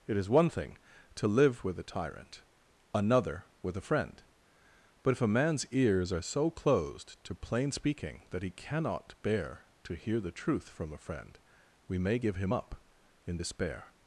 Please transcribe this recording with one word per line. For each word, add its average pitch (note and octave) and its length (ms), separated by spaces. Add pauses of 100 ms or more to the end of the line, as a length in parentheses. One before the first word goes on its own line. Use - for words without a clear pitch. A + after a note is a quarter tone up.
It G#2+ 100
is F#2+ 120
one D#3 200
thing - 280 (380)
to - 120
live B2 360
with F#2 140
a D#2+ 60
tyrant, - 600 (500)
another G2+ 520 (160)
with F#2 160
a G2 40
friend. A#2 420 (800)
But C3 80
if B2+ 100
a A#2+ 60
man's C3+ 440
ears G2 400
are E2+ 100
so D3 300
closed F2 720
to - 120
plain C3 360
speaking F#2 600
that G#2 120
he F#2 80
cannot C#3+ 720
bear F#2 460 (160)
to - 120
hear A2 240
the F2+ 120
truth - 380
from D#2+ 220
a D2 60
friend, B1 420 (480)
we F#2 100
may G2 220
give A2 200
him G2 180
up - 300 (440)
in F2 120
despair. E2+ 580 (140)